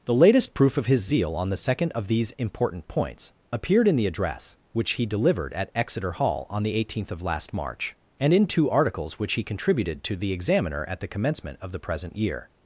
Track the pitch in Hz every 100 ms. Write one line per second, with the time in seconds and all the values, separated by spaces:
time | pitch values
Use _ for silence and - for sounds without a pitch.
0 | - 123 180 254 - - 135 143 113 131
1 | 95 139 80 80 92 95 - 127 170 120
2 | 98 113 110 - 113 - 120 87 - -
3 | 76 - - _ _ 120 - 208 214 143
4 | 101 85 87 - - - _ 113 107 -
5 | 117 104 139 120 71 85 98 - 120 110
6 | 92 82 131 73 - 104 107 107 107 110
7 | 95 85 87 78 - 95 69 60 - -
8 | _ _ 143 180 208 - 147 120 143 -
9 | 78 - 104 - - 107 - 156 87 76
10 | - 95 101 92 90 190 87 73 76 92
11 | - 101 123 156 78 67 92 87 - 82
12 | 90 101 107 64 - _